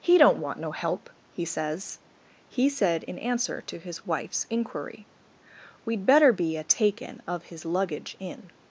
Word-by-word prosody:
"He 355 0 +7
don't 300 - +7
want - - -4
no - - -4
help, - - -3 0.2
he 175 - -4
says," 155 +2 -4 0.5
he 255 +2 +2
said 195 - +1
in - - -8
answer 245 0 -1
to - - -8
his 175 +1 -9
wife's 165 -4 -2
inquiry. 220 -4 -4 0.8
"We'd 225 -4 -2
better 280 0 +8
be 165 -5 -1
a 155 - -5
takin' 220 +7 +2
of 175 -1 -4
his 165 -2 -11
luggage 175 -2 -2
in." 185 -1 -9
190 Hz, 165 wpm, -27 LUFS, 165-235 Hz, 0.8 s, better